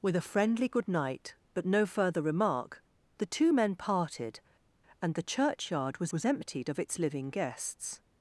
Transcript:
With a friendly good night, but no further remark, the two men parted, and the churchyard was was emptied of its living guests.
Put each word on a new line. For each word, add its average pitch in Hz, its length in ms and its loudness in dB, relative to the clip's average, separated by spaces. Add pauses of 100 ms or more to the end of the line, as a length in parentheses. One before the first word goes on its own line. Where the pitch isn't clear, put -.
With 190 120 2
a 175 60 4
friendly 226 460 2
good 240 200 0
night, 147 480 -2 (180)
but 180 100 -2
no 202 220 4
further 180 380 0
remark, 156 600 0 (360)
the 214 80 -2
two 330 260 4
men 220 240 4
parted, 170 640 -2 (640)
and 165 100 0
the 165 80 0
churchyard 165 800 -2
was 170 140 -2
was 165 140 -2
emptied 226 440 -2
of 147 100 -4
its - 200 -4
living 139 320 -2
guests. - 720 -6 (180)